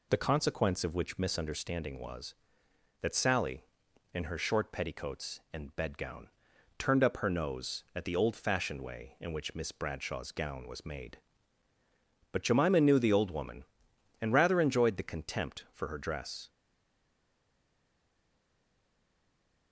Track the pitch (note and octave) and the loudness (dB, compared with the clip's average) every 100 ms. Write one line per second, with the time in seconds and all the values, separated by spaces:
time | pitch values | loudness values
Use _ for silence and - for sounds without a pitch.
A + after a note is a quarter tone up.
0 | _ - - D3 D3 - G2+ F2+ F2 E2+ | _ 0 2 2 2 2 2 2 0 0
1 | E2 - F2+ - D#2 D2 - F2 D2 C2 | -2 -2 -2 -2 -4 -6 -6 -6 -6 -8
2 | A#1+ B1 - - _ _ _ _ _ _ | -10 -10 -12 -16 _ _ _ _ _ _
3 | E2+ - C3 B2+ D2+ C2 _ _ _ _ | -4 0 2 2 0 -6 _ _ _ _
4 | _ - D#2 E2 - A2 - - E2 - | _ -6 -4 -4 0 0 0 -4 -4 -4
5 | D2 C2 - - _ D#2+ C#2 - D#2+ C#2+ | -8 -6 -10 -12 _ -10 -8 -4 -4 -4
6 | C2 A#1 - _ _ _ _ _ - C3+ | -10 -10 -16 _ _ _ _ _ 2 4
7 | B2+ - G2+ F2 D2+ B1+ - - _ F2+ | 4 2 0 0 0 -4 -6 -10 _ -8
8 | F2 F2 A2+ A2 A2 F#2 - D2 B1+ A#1+ | -2 2 2 2 -2 0 -2 -6 -8 -10
9 | A#1+ - E2+ D#2 - D#2+ D#2 - D2+ C#2 | -14 -10 -6 -4 -6 -6 -8 -6 -6 -4
10 | - C2 B1 - D2+ C2 B1 A#1+ D2+ C#2+ | -6 -6 -6 -6 -4 -6 -10 -12 -10 -10
11 | A#1 - _ _ _ _ _ _ _ _ | -10 -16 _ _ _ _ _ _ _ _
12 | _ _ _ G2 - B2 E3+ F3+ D3 C#3 | _ _ _ -4 2 4 6 6 8 6
13 | A#2 G2+ G2+ D#2 B1+ A#1+ - _ _ _ | 6 4 4 -2 -6 -10 -18 _ _ _
14 | _ _ A2 C3 F3 F#3 D3+ B2 A#2 F#2 | _ _ 4 6 6 4 4 6 4 2
15 | - E2 - - D2 - - - D2+ D#2 | -6 -6 -4 -4 -4 -6 -20 -8 -6 -4
16 | D#2 D2 - - - _ _ _ _ _ | -4 -4 -6 -12 -16 _ _ _ _ _
17 | _ _ _ _ _ _ _ _ _ _ | _ _ _ _ _ _ _ _ _ _
18 | _ _ _ _ _ _ _ _ _ _ | _ _ _ _ _ _ _ _ _ _
19 | _ _ _ _ _ _ _ | _ _ _ _ _ _ _